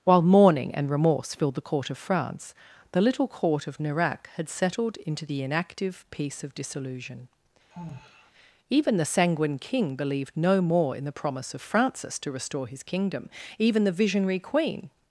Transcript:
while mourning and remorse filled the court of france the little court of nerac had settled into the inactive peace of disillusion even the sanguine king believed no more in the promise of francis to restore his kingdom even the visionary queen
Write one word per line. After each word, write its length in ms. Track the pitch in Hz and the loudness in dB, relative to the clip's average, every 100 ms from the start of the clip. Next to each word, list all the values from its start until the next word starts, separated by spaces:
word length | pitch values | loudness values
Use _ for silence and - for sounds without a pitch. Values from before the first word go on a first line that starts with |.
while 200 | - 180 | 8 6
mourning 500 | 170 196 202 147 - | 8 10 8 6 -2
and 160 | 151 143 | -4 -2
remorse 460 | 147 165 139 - | 2 2 2 -4
filled 180 | - 147 | -2 -2
the 80 | 127 | -2
court 300 | - 151 127 | -4 -4 -4
of 60 | 131 | -10
france 580 | - 185 120 - - - - - _ | -2 -2 -2 -8 -14 -20 -20 -20 _
the 100 | 180 | 2
little 260 | 220 254 269 | 2 2 -4
court 400 | - 180 151 151 | 0 0 0 -4
of 120 | 139 | -6
nerac 480 | 151 147 165 131 - | -4 0 -2 -2 -12
had 140 | - 160 | -10 -10
settled 480 | - 185 208 226 - | -2 -2 0 -4 -4
into 300 | - 151 151 | -8 -8 -6
the 160 | 143 | -6
inactive 640 | 135 156 185 - 190 180 _ | -2 -4 -4 -6 -8 -8 _
peace 340 | - 147 - | -8 -8 -8
of 120 | 147 | -12
disillusion 720 | - 135 143 135 127 120 123 127 _ _ _ _ 180 165 131 - _ _ _ - _ _ | -12 -10 -8 -10 -10 -12 -16 -18 _ _ _ _ -16 -14 -14 -18 _ _ _ -20 _ _
even 260 | 277 302 202 | 2 4 2
the 80 | |
sanguine 540 | 147 - 175 156 151 139 | 2 2 2 2 0 -2
king 380 | - 262 170 135 | -4 -2 -2 -2
believed 360 | 143 139 135 | -4 -4 -4
no 280 | - 175 190 | 0 2 4
more 340 | 175 175 143 127 | 4 2 2 -2
in 80 | |
the 80 | 143 | -8
promise 400 | - 151 131 - | -6 -6 -6 -10
of 80 | 135 | -12
francis 580 | - 208 254 - 120 - | -2 0 0 -4 -12 -8
to 120 | - | -6
restore 340 | 131 - 143 123 | -6 -6 -6 -6
his 160 | 131 | -10
kingdom 460 | - 185 196 151 - - - - | -6 -2 -2 -4 -10 -16 -18 0
even 260 | 226 220 | 2 4
the 80 | 202 | 2
visionary 480 | 170 208 196 190 190 | 2 2 2 0 -2
queen 480 | - 294 302 - 160 _ _ | 0 0 0 -4 -12 _ _